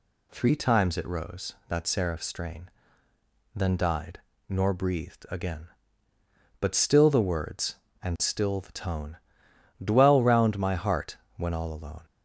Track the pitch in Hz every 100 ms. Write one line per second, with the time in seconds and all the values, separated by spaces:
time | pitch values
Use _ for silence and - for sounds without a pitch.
0 | _ _ _ - 120 151 - 113 92 85
1 | 80 85 - 90 - - _ 85 - -
2 | 87 82 - - 85 78 90 _ _ _
3 | _ _ _ _ _ 98 95 90 90 78
4 | 82 - _ _ _ 95 95 92 92 87
5 | 73 - - 90 90 78 82 _ _ _
6 | _ _ _ _ _ _ 98 - - 143
7 | 151 139 95 80 78 - - - _ _
8 | 92 82 - - 101 98 - - 95 80
9 | 76 82 _ _ _ _ _ _ 98 113
10 | 139 143 120 117 113 101 95 92 107 80
11 | - - _ - 85 82 82 78 76 76
12 | - _